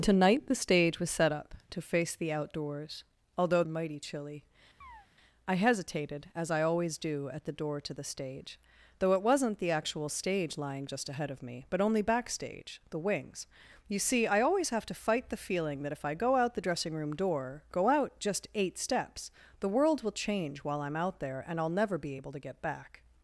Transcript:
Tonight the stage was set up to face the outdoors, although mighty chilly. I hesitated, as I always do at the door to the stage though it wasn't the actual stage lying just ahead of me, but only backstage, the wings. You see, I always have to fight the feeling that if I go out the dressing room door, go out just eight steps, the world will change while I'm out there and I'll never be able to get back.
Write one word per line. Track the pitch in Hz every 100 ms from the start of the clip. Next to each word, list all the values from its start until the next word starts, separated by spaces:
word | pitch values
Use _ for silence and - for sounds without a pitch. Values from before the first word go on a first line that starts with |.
Tonight | 196 196 185 247 -
the |
stage | 262 - 180 170 -
was | 175
set | - 160
up | 147 - - _
to | -
face | - 175 165
the | - 165
outdoors, | 151 147 160 147 143 151 - - _ _ -
although | 180 175
mighty | 165 160 165 147
chilly. | - 151 143 147 _ _ - _ 1077 932 _ _ _ _ -
I |
hesitated, | 185 226 220 170 160 147 147 -
as | 170 165
I | 156
always | 160 170 170 151
do | 165 143 139
at | 147
the | -
door | 147 151 147
to | -
the | 147
stage | 139 - 135 135 - - _ _ - _
though | 185
it | 190
wasn't | 214 277 247 208
the | 175
actual | 156 151 160 151
stage | - 185 196 160 -
lying | 143 139 139
just | 135 -
ahead | 135 143
of | 131
me, | 123 123 -
but | 185
only | 208 220
backstage, | 208 233 233 - 123 - - - _
the | 160
wings. | 180 170 - - - - - - -
You | 202
see, | - 247 214
I | 202
always | 269 392 330
have | 226 -
to |
fight | 175 - 233 -
the | 208
feeling | - 180 156 139
that | 143
if | 147
I | 147
go | 160 240 262
out | 240
the | 220
dressing | 180 170 170
room | 156 151
door, | 147 190 147 131 147 -
go | 180 202
out | 294 240 -
just | 208 - -
eight | 214 185 -
steps, | - 240 - - - - - -
the | 196
world | 220 302 294
will | 220
change | - - 208 156 143
while | 147 147
I'm | 143 156
out | 180 185
there | 139 131 147
and | 165
I'll | 160
never | 180 214 170
be | 147
able | 135 143
to | 143
get | 131 -
back. | 160 135 131 - _ _